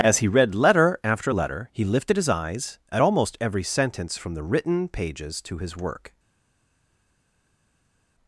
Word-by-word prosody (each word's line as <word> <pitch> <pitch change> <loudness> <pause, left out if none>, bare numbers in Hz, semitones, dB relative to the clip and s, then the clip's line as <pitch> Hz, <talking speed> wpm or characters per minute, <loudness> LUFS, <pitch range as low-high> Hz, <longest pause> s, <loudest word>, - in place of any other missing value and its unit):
As 110 -1 +7
he 105 - +1
read 125 -2 +4
letter 160 - +6
after 110 0 0
letter, 120 - -3
he 110 - -3
lifted 130 - +1
his 200 -2 0
eyes, 95 - -3
at - - +2
almost - - +3
every 105 -4 -2
sentence 100 - -2
from 85 - -9
the 75 - -8
written 175 - -1
pages 80 - -7
to - - -10
his 90 -2 -9
work. 90 +1 -9
110 Hz, 150 wpm, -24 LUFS, 85-135 Hz, -, As